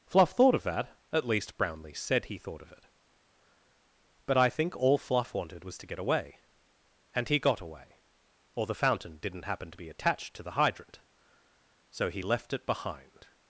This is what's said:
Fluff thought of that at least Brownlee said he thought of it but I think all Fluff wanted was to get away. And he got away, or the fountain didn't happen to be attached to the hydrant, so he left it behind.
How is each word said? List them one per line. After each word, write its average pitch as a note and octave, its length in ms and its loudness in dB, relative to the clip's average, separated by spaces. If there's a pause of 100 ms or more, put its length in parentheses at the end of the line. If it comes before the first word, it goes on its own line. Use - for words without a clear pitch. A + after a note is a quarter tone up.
Fluff F#3 240 6
thought B3+ 240 6
of A#2 80 -2
that F#2+ 340 -4 (140)
at D3+ 160 0
least A2 300 -2
Brownlee D#2+ 360 -4
said - 320 0
he G2+ 120 -8
thought E2 240 -10
of - 100 -20
it - 140 -20 (1500)
but C3 60 4
I B2+ 120 6
think D#3+ 300 -2
all C3 220 4
Fluff B2 340 0
wanted F2 320 -6
was F#2 140 -10
to - 100 -16
get F2 120 -8
away. G2 400 -2 (760)
And A#2+ 140 -2
he D3 100 2
got B2+ 220 2
away, D#2+ 380 -14 (560)
or A2+ 100 0
the G#2 100 -4
fountain F#2+ 440 0
didn't F2+ 260 -8
happen E2 260 -6
to - 60 -18
be E2+ 100 -12
attached - 480 -4
to F#2+ 80 -12
the E2+ 80 -8
hydrant, B2 480 0 (920)
so G2 200 -2
he F2 120 -6
left G#2+ 320 -2
it C3+ 140 -6
behind. - 600 -6 (220)